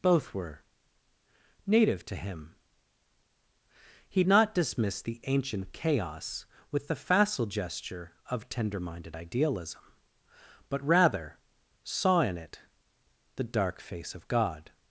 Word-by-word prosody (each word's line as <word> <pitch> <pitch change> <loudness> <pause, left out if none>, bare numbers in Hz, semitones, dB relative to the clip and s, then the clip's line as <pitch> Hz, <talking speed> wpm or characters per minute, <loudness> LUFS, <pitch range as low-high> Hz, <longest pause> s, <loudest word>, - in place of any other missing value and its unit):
Both 175 -4 +4
were' 85 -6 -7 1.0
native 220 +2 +4
to 100 - -7
him. 85 -5 -9 1.5
He 185 - +4
not 215 +3 +7
dismiss 120 - 0
the" 115 0 -6
ancient 130 -8 -1
chaos" 105 - -2 0.3
with 145 0 -2
the 160 - 0
facile 180 - +3
gesture 90 -3 -6 0.2
of 125 -1 -4
tender 105 -5 -2
minded 85 -2 -9
idealism, 90 - -2 0.9
but 140 0 -3
rather 175 +4 +4 0.4
saw 185 -2 +3
in 95 - 0
it 80 -2 -13 0.8
the - - -1
dark - - -1
face 85 0 -9
of 85 - -15
God. 100 -10 0
115 Hz, 115 wpm, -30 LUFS, -, 1.5 s, not